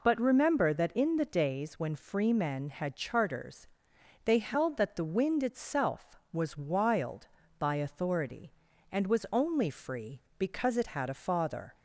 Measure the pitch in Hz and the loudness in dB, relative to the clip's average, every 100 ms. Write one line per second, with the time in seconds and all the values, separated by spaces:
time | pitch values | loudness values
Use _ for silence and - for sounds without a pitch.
0 | 240 233 247 262 311 311 160 151 170 - | 4 4 4 6 6 4 2 2 0 2
1 | 294 320 277 180 143 135 151 - 156 151 | 2 2 0 2 0 0 -8 -6 -4 -4
2 | - 202 220 233 160 135 143 - 147 - | -4 0 2 2 0 -2 -6 -6 -6 -6
3 | - 240 202 127 - - - - _ _ | -2 0 0 -2 -8 -16 -20 -20 _ _
4 | - - - 226 220 285 320 285 196 - | -20 -6 2 2 2 0 0 0 -2 -2
5 | 160 185 302 320 262 - - 285 196 113 | -2 0 2 2 -2 -6 -4 0 0 -2
6 | - - _ 165 160 - 143 185 220 214 | -14 -20 _ -4 -4 -6 -2 0 2 0
7 | 120 - - _ _ _ 147 147 143 - | -2 -8 -18 _ _ _ -2 0 -4 -4
8 | 180 175 135 113 147 _ _ _ _ 196 | -2 0 -2 -8 -18 _ _ _ _ -4
9 | 190 220 - 233 320 311 170 - - 127 | 0 0 0 0 0 0 -2 -4 -10 -8
10 | 110 135 _ _ 190 - 254 240 226 143 | -10 -14 _ _ -6 -2 -2 0 -2 -4
11 | 131 160 - 175 160 - - - | -6 -6 -2 -2 -2 -4 -10 -18